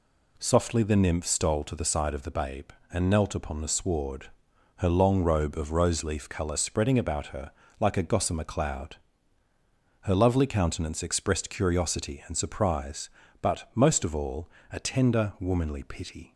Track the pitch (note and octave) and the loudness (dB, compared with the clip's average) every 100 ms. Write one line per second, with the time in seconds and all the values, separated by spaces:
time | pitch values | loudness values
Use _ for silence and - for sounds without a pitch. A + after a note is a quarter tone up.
0 | _ _ _ _ - A#2+ - A#2 G#2 G#2 | _ _ _ _ 2 4 4 0 4 6
1 | F#2 F2 - - F2 D2+ D2 D2 D2 - | 6 4 0 0 2 0 -4 -4 -2 0
2 | D2+ C#2+ D#2 D#2 C#2 C2+ - - _ F2 | -2 -4 -6 -6 -6 -8 -16 -20 _ -2
3 | F2+ G#2 G2+ E2+ - D#2 D#2 - F#2+ D#2+ | 4 4 4 -2 -6 -8 -4 -4 -2 -2
4 | C#2 C2+ - - _ _ _ - F2+ F2 | -4 -8 -14 -20 _ _ _ -2 0 4
5 | F#2+ G2 E2+ D#2 D2+ D#2+ D#2 D#2+ F2 E2 | 4 4 2 2 0 -4 -2 2 2 0
6 | D#2+ D2+ - - D#2 D2 - - A2 B2+ | -4 -8 -8 -8 -6 -4 -4 0 2 2
7 | - D2 - C#2 C#2 _ _ _ G#2 G2+ | 0 -4 -6 -12 -14 _ _ _ 0 0
8 | E2 G#2 - E2 D#2 - D2 C2+ C2+ - | 0 0 0 -4 -4 -4 -4 -6 -10 -16
9 | _ _ _ _ _ _ _ _ _ _ | _ _ _ _ _ _ _ _ _ _
10 | - F#2 A#2+ B2 C#3 G#2+ E2+ - D#2 D2+ | 0 4 6 6 2 2 0 0 -4 -4
11 | F2 - - F2+ - - F#2+ F2 E2 E2+ | -4 -2 0 0 -2 -2 0 2 0 -4
12 | - C#2+ - E2 D#2 - G2 D2+ C#2 - | -6 -12 -8 -6 -6 0 0 0 -4 -12
13 | - - - _ G2 - - - D3 - | -14 -18 -20 _ -2 -2 -4 2 4 4
14 | E2+ D2+ C#2 C#2 E2+ - _ - - C3+ | -2 -4 -4 -8 -12 -20 _ -10 -4 2
15 | B2+ A#2 G#2 - F#2 F#2 D#2 C#2+ - - | 4 4 0 -2 -2 0 0 -4 -10 -12
16 | F2+ - - | -12 -14 -18